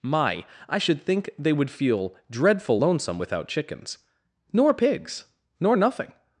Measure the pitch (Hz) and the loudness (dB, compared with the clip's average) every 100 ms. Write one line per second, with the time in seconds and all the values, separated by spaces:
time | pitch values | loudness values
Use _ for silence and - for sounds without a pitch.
0 | 127 156 127 85 - - - 202 180 151 | 0 0 0 -2 -10 -20 -6 -2 0 -2
1 | - 190 196 - 151 147 139 - 135 107 | 0 -2 -4 -4 0 0 0 0 0 0
2 | 95 - _ 117 180 202 - 107 151 170 | -2 -10 _ 0 2 2 0 2 2 0
3 | - 87 90 85 78 - 151 - - - | -4 -6 -4 -4 -4 -6 -6 -12 -12 -16
4 | _ _ _ _ _ 208 294 - 247 120 | _ _ _ _ _ 2 4 4 2 0
5 | - - - _ _ _ 196 233 220 - | -6 -16 -16 _ _ _ 0 4 2 0
6 | - _ _ _ | -12 _ _ _